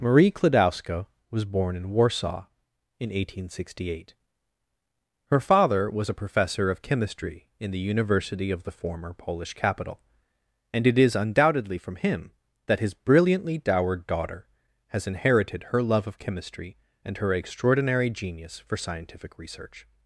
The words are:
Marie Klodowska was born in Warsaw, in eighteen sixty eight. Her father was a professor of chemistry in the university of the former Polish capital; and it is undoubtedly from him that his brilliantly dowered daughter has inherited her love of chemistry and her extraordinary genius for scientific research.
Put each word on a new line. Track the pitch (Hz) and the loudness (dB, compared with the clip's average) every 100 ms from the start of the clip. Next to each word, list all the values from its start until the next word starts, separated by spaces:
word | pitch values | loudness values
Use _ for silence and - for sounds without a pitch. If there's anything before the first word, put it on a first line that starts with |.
Marie | 120 135 196 | 8 8 8
Klodowska | - 175 127 90 - - 87 101 _ _ | 4 4 6 4 2 -6 -6 -8 _ _
was | 113 | -6
born | 101 98 90 | -2 -2 -2
in | 87 92 | -4 -2
Warsaw, | 107 120 - 85 87 98 _ _ _ _ _ | 2 2 2 -6 -6 -14 _ _ _ _ _
in | 113 | -6
eighteen | 98 98 - 92 | -4 -4 -6 -10
sixty | - 90 - | -10 -12 -8
eight. | 90 82 87 _ _ _ _ _ _ _ _ _ _ _ | -8 -8 -10 _ _ _ _ _ _ _ _ _ _ _
Her | _ 143 | _ -2
father | - 190 170 98 104 | 4 4 4 2 0
was | 107 104 | -2 -4
a | - | -6
professor | 101 - 92 - 95 | -2 0 0 0 -2
of | 92 | -2
chemistry | - 135 104 - 90 73 _ _ | -2 -2 -2 -6 -10 -10 _ _
in | 104 | -8
the | 95 | -4
university | 95 110 107 98 - 95 95 | -2 -2 2 0 0 -6 -4
of | 90 | -4
the | - | -8
former | - 87 87 85 | -10 -8 -8 -10
Polish | 87 - 85 85 | -10 -8 -8 -10
capital; | - 104 - - - _ _ _ _ _ _ _ | -2 -2 -2 -8 -10 _ _ _ _ _ _ _
and | 117 120 | 2 4
it | 120 | 6
is | 131 | 4
undoubtedly | 107 107 104 151 143 101 90 | 2 0 4 4 2 -4 -8
from | - 92 | -8 -4
him | 202 107 80 _ _ _ - | -4 -4 -8 _ _ _ -2
that | 104 | 0
his | 107 | 0
brilliantly | - - 147 180 185 160 160 | -2 4 6 6 2 -2 -4
dowered | 107 92 92 90 - | 0 2 2 -2 -2
daughter | 85 82 85 _ _ _ _ _ | -4 -4 -10 _ _ _ _ _
has | 107 101 | -6 -6
inherited | 95 135 120 101 - | -2 2 2 2 -6
her | - 123 | -4 -2
love | 120 107 104 | 2 0 0
of | - | -10
chemistry | - 90 - - 90 _ _ _ | -8 -8 -10 -14 -14 _ _ _
and | - 101 | -12 -4
her | 98 | -2
extraordinary | 92 - - 123 135 135 127 123 | -2 -4 -2 2 2 2 0 -2
genius | 110 95 82 82 - | -4 -10 -10 -14 -18
for | _ 107 | _ -8
scientific | - 82 82 - - - | -6 -10 -12 -16 -18 -16
research. | 82 - - - - _ | -16 -16 -16 -18 -20 _